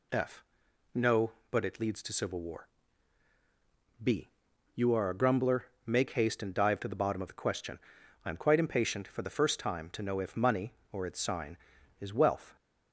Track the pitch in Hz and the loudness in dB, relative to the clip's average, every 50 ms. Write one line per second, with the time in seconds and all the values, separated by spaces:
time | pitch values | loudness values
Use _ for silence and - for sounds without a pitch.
0 | _ _ - 113 - - - - _ _ _ _ _ _ _ _ _ _ _ 127 | _ _ -4 -4 -4 -4 -10 -20 _ _ _ _ _ _ _ _ _ _ _ 0
1 | 120 123 117 113 113 107 - _ _ _ - 117 98 95 - - 113 110 104 - | 2 4 4 4 2 0 -4 _ _ _ -2 -2 -2 -2 -4 -4 -4 -4 -4 -6
2 | - - 107 - 107 92 90 87 85 85 80 - - _ _ _ _ _ _ _ | -10 -8 -6 -4 -4 -4 -4 -6 -6 -8 -10 -10 -14 _ _ _ _ _ _ _
3 | _ _ _ _ _ _ _ _ _ _ _ _ _ _ _ _ _ _ _ _ | _ _ _ _ _ _ _ _ _ _ _ _ _ _ _ _ _ _ _ _
4 | 107 127 110 87 - _ _ _ _ _ _ _ _ _ _ - 120 120 117 113 | 0 2 2 2 -2 _ _ _ _ _ _ _ _ _ _ 0 2 2 4 2
5 | 104 92 90 95 127 131 131 131 127 127 127 123 - - _ _ _ 117 117 123 | 2 0 0 2 4 4 4 4 2 2 0 0 -2 -10 _ _ _ 2 2 2
6 | 135 - - 127 110 113 - - 107 98 87 - 101 104 104 - - 107 98 92 | 2 2 2 2 2 2 0 -2 -6 -4 0 2 4 4 2 0 -2 -6 -2 0
7 | 98 98 98 92 95 90 - - - 117 98 - - - - - - - - - | 0 0 0 -2 -6 -8 -10 -2 -2 -2 -2 -2 -6 -10 -12 -12 -16 -20 -20 -20
8 | - - - _ _ 95 82 - - 151 151 160 165 - - 127 113 - - 101 | -20 -20 -20 _ _ -8 -8 -2 2 4 4 4 2 0 2 0 0 0 -2 -6
9 | 95 - - - 95 - - - 147 151 - - - 110 90 82 78 82 - - | -8 -8 -8 -8 -8 -6 0 0 0 0 0 -2 -4 -4 -4 -4 -6 -8 -8 -6
10 | 104 98 98 95 95 - - 113 117 127 113 92 - 123 - _ _ _ - 98 | -4 -2 -2 -2 -4 -4 -2 2 2 2 2 2 -4 -8 -10 _ _ _ -8 -6
11 | 92 90 - - - - 95 85 78 73 85 - - - - - - _ _ _ | -6 -6 -6 -4 -4 -2 -2 -4 -4 -10 -12 -18 -20 -20 -20 -20 -20 _ _ _
12 | 101 98 101 120 156 123 69 - - - - _ _ _ _ _ _ _ | -10 -6 2 4 4 4 4 0 -10 -20 -20 _ _ _ _ _ _ _